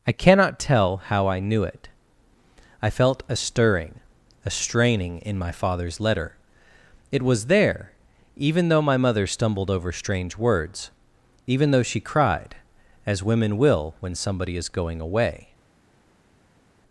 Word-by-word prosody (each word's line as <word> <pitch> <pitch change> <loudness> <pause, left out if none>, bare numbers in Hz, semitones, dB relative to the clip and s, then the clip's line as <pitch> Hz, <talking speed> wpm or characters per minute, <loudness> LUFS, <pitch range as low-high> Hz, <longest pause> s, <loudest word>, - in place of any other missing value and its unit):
I - - +4
cannot 185 +8 +6
tell 95 -9 +2
how 100 -1 +1
I 95 -1 -1
knew 105 +2 -1
it. 85 - -9 0.9
I 110 - +1
felt 125 +4 +1
a 120 - -2
stirring, 110 -7 0 0.5
a - - -3
straining 115 -8 +1
in 105 0 -7
my 85 -2 -5
father's 90 -2 -4
letter. 110 -1 -2 0.7
It 140 -1 0
was 125 -4 +1
there, 155 - +3 0.4
even 160 +5 +1
though 155 -1 +4
my 140 -3 +3
mother 120 -6 +2
stumbled 100 -2 -2
over 90 -2 -2
strange 90 +1 -5
words, 95 -6 -1 0.6
even 140 +4 +2
though 130 -2 +5
she - - -3
cried, - - 0 0.5
as 100 -2 -2
women 110 -1 0
will 80 - +2
when 90 -2 -9
somebody 90 0 -4
is 85 -1 -5
going 85 -3 -6
away. 105 +9 -2
105 Hz, 140 wpm, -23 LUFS, 90-125 Hz, 0.9 s, cannot